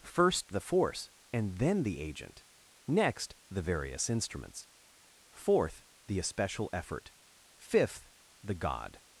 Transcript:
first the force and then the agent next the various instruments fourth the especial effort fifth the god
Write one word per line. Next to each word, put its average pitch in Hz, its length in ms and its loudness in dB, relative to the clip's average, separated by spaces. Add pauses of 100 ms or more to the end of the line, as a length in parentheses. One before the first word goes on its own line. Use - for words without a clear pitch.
first - 480 4
the 95 120 0
force - 500 0 (200)
and 104 260 0
then 165 260 4
the 92 160 -2
agent - 440 -8 (440)
next 156 480 2 (140)
the 95 120 -2
various 73 480 -2
instruments 80 580 -4 (640)
fourth 135 540 2 (240)
the 98 120 0
especial 98 540 -2
effort - 380 -6 (460)
fifth - 500 0 (360)
the 101 120 -2
god 60 460 -6 (180)